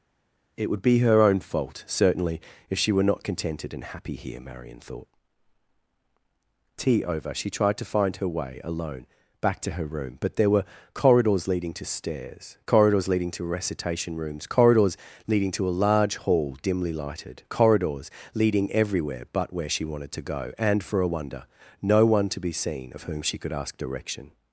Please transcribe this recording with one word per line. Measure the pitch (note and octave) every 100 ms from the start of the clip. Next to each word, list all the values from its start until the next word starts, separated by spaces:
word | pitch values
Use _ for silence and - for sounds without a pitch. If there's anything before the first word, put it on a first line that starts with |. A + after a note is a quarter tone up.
| _ _ _ _ _ -
It | A2
would | G2+
be | B2+ A#2+
her | A#2+ A2
own | G#2+ G2
fault | - D#2+ C#2 - -
certainly | - F#2+ D#2 E2+ E2 - - _
if | F#2
she | -
were | F#2+
not | G2 F#2+
contented | - F2 E2+ D#2 -
and | C#2
happy | - - -
here, | C#2 C2 A#1+
Marion | C2 B1 A#1+ A#1
thought. | - B1 - _ _ _ _ _ _ _ _ _ _ _ _ _ _ _ _ -
Tea | C3+ A#2
over, | - D#2+ D2
she | C#2 G2+
tried | - G#2 G#2
to |
find | - G#2+ G2 -
her | F#2+
way | D#2+ C2+ C2
alone | E2 E2 D#2+ C2+ A#1+ _ _ _
back | G2+ F#2+
to | G2
her | E2+
room, | D2+ D2+ C2 B1
but | G2 -
there | G#2
were | G2+ F#2+ - -
corridors | - C#3 B2 A2 F#2+ F#2+
leading | F2+ E2+
to | E2
stairs, | - - - D2 B1+ - - - -
corridors | A2+ G#2+ G2+ F2+
leading | F2+ F2
to | -
recitation | E2+ F2 - E2+ F2 E2+ - D#2+
rooms, | D#2 D2+ -
corridors | - A#2+ A2+ G2+ - - - -
leading | G#2+ F#2+
to | F2+ F#2
a | F2+
large | G2+ G#2+ G#2 -
hall | - F2 C#2+ C2+
dimly | F#2+ F#2 F2
lighted, | D#2 C#2+ D#2 - B1+ _
corridors | - A2+ G#2+ F2 C#2 C#2 - -
leading | A2 A2 G2+ G2
everywhere | A2 G#2+ F#2+ D2+ B1 -
but | F#2 F2+
where | F2 D2
she | -
wanted | D#2+ D2+ C#2+
to | -
go, | C#2+ D2 B1 -
and, | A2 G2+
for | - G2
a | F2+
wonder, | E2 C#2+ C2+ - _ - _
no | G2 G#2+ A2+
one | G#2+ G2+
to | -
be | F2
seen | E2 - C#2+ B1+
of | -
whom | - D2+
she | D2+ -
could | D#2
ask | D2 C#2+ -
direction. | C2 C2 - - C#2 _ _